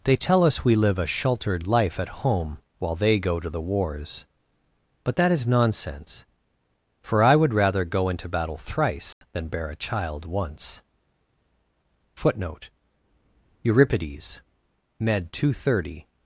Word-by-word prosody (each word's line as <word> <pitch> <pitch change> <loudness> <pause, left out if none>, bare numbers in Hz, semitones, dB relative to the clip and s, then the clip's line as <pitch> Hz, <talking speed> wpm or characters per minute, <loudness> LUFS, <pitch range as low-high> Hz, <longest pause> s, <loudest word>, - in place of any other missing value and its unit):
They 135 -1 +5
tell 185 +6 +4
us 155 -6 +3
we 120 -2 +6
live 105 -3 +3
a 90 - -1
sheltered 95 - -1
life 110 -6 +2
at - - -6
home 80 -3 -1 0.2
while 80 - -3
they 105 +4 +3
go 90 -3 -1
to 85 -1 -7
the 85 +1 -6
wars; 80 -5 -4 0.8
but 125 - -2
that 180 0 +4
is 155 -9 +1
nonsense. 120 -3 0 0.8
For 110 -1 +1
I 130 +5 +8
would 155 -5 +4
rather 100 -3 +2
go 95 +2 -1
into 90 0 -5
battle 80 -3 -4
thrice 80 - -3
than 85 -2 -6
bear 80 -1 -6
a 75 - -10
child 75 -1 -5
once." 85 -3 -5 1.3
Footnote: - - -3 0.9
Euripides, 110 - +2 0.6
Med. 105 -6 -1
Two 145 -1 +1
hundred 95 -6 -13
thirty. - - -2
95 Hz, 145 wpm, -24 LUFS, 85-120 Hz, 1.3 s, I